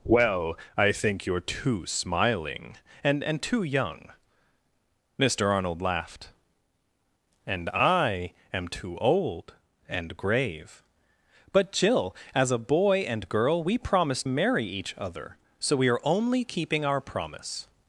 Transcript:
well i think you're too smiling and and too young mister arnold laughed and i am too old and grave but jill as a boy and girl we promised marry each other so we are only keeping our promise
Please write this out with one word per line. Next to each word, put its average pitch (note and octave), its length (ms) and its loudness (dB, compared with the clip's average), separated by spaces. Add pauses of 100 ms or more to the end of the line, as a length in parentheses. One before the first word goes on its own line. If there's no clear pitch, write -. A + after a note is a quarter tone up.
well G2+ 520 4 (200)
i G#2 160 6
think G2+ 360 -2
you're F2+ 140 0
too G#2+ 440 -4
smiling F2 920 -2 (260)
and C#3+ 200 2
and D#3 160 -2
too B3 220 -2
young C3 480 -2 (1080)
mister A#2 320 2
arnold F2+ 320 0
laughed F2+ 500 -4 (1120)
and F2 240 -4
i A#2+ 640 0 (180)
am F2+ 160 -6
too F2 300 -10
old B2+ 560 0 (340)
and E2+ 300 -8
grave G2 640 -2 (680)
but F#3+ 200 4
jill F3+ 440 2 (180)
as C3 160 4
a B2+ 80 2
boy F#3 440 2
and A2 280 -4
girl C#3+ 340 0
we G3 140 0
promised E3 500 0
marry D3+ 360 0
each F#2+ 320 -8
other E2+ 420 -10 (200)
so - 180 0
we C3 120 4
are A#2+ 160 4
only A#3 400 2
keeping D3+ 420 -2
our C#3 140 2
promise - 680 -8 (240)